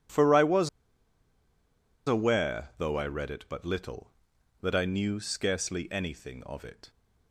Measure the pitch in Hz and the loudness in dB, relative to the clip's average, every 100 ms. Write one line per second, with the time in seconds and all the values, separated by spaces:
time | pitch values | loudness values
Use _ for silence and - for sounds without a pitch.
0 | _ - 147 147 151 185 160 _ _ _ | _ 4 6 8 6 2 0 _ _ _
1 | _ _ _ _ _ _ _ _ _ _ | _ _ _ _ _ _ _ _ _ _
2 | - 113 113 113 76 58 - - 78 73 | 0 2 4 4 2 -4 -10 -6 -2 0
3 | 73 71 71 71 - 76 85 92 - - | -2 -4 -6 -10 -10 -10 -4 -6 -6 -14
4 | - _ _ _ _ _ 92 92 92 95 | -16 _ _ _ _ _ -2 0 0 0
5 | 104 104 - - 98 92 - 90 - 98 | 0 -2 -6 -4 -2 -2 -4 -6 -6 -6
6 | 87 71 - 64 - 73 - - - _ | -6 -8 -14 -14 -12 -12 -14 -18 -20 _
7 | _ _ _ | _ _ _